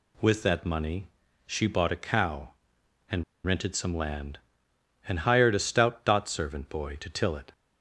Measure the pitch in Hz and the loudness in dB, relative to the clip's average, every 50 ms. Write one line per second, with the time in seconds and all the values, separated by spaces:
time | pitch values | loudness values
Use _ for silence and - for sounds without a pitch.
0 | _ _ _ - - 110 107 - - 98 87 82 - 90 82 80 78 78 82 98 | _ _ _ 2 2 2 2 4 2 0 0 2 0 -2 -2 -2 -2 -4 -4 -6
1 | 95 - _ _ _ _ _ _ _ - - - 117 104 - 95 87 85 85 - | -8 -12 _ _ _ _ _ _ _ -8 -2 0 0 2 2 2 2 2 0 -4
2 | - - - 110 98 82 76 71 73 71 _ _ _ _ _ _ _ _ _ _ | -4 0 0 2 2 0 -2 -8 -10 -14 _ _ _ _ _ _ _ _ _ _
3 | _ _ - 90 85 _ _ _ - 90 95 87 - 95 - - - 92 85 82 | _ _ -4 -4 -4 _ _ _ 0 0 0 0 -2 -6 -6 -4 -4 -4 -2 -2
4 | 78 76 73 73 71 71 71 - _ _ _ _ _ _ _ _ _ _ _ _ | -2 -4 -4 -6 -8 -10 -12 -14 _ _ _ _ _ _ _ _ _ _ _ _
5 | _ - 98 82 78 120 123 123 123 117 101 101 - - - 123 117 120 117 - | _ -6 -4 0 2 4 6 6 6 6 4 2 -2 0 2 4 4 4 2 -2
6 | _ 113 104 104 - - - - 80 71 76 71 71 _ - 78 71 71 71 73 | _ 2 2 2 2 -4 -6 -6 -4 -4 -6 -8 -10 _ -8 -6 -6 -6 -8 -10
7 | - 82 - - 113 95 78 71 - - _ _ _ _ _ _ | -12 -10 -4 -2 -2 -2 -2 -4 -10 -16 _ _ _ _ _ _